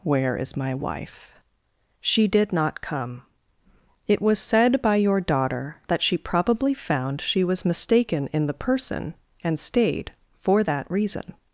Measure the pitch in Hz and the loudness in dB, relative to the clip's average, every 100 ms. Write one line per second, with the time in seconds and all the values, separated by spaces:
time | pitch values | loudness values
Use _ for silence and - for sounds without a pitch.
0 | 175 139 131 120 131 139 131 131 - 80 | 0 0 2 -2 -4 -4 -4 -4 -6 -8
1 | - - - _ _ _ _ _ _ _ | -10 -16 -20 _ _ _ _ _ _ _
2 | - - 214 208 208 170 151 - - 147 | -2 2 4 2 2 0 0 -4 -8 -6
3 | 120 123 _ _ _ _ _ _ _ _ | -6 -10 _ _ _ _ _ _ _ _
4 | - 208 214 214 - 220 240 254 214 208 | 0 2 2 0 2 4 4 4 2 2
5 | 202 196 180 139 131 127 139 156 - 165 | 2 2 2 0 0 -2 -8 -12 -4 -2
6 | - 175 - 175 180 233 269 269 - 143 | 0 -2 0 0 2 2 0 -2 -2 -2
7 | 131 139 - 190 180 185 180 170 - 233 | 0 -4 -2 0 0 0 0 -2 2 2
8 | 240 156 139 156 147 - - 254 - - | 4 -2 -2 0 0 -2 -2 -2 -2 -6
9 | - - _ _ 170 156 - 233 214 - | -6 -12 _ _ -4 -2 0 2 2 0
10 | - _ _ _ - 202 190 143 - 185 | -8 _ _ _ 2 2 2 -2 -2 -2
11 | 214 - - - _ | -2 -4 -10 -18 _